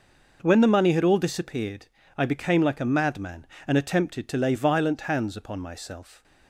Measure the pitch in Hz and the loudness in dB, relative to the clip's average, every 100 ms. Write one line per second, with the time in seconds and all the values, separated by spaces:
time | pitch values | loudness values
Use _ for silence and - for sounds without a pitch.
0 | _ _ _ _ 165 208 226 202 185 165 | _ _ _ _ 4 6 6 6 4 4
1 | 170 190 175 - - 135 104 101 - _ | 4 2 0 -4 -6 -6 -6 -8 -18 _
2 | _ - 131 143 - 170 156 135 123 147 | _ -4 -2 -2 2 2 2 0 -2 0
3 | 151 101 95 85 80 - - 139 139 180 | -2 -4 -12 -12 -18 -16 0 0 2 -2
4 | 170 - - 131 127 123 147 156 156 151 | -2 -6 -6 -2 -2 0 0 2 0 -4
5 | - 147 110 101 - 101 87 85 - 87 | -4 -4 -4 -8 -10 -10 -10 -12 -14 -16
6 | 90 - _ _ | -18 -20 _ _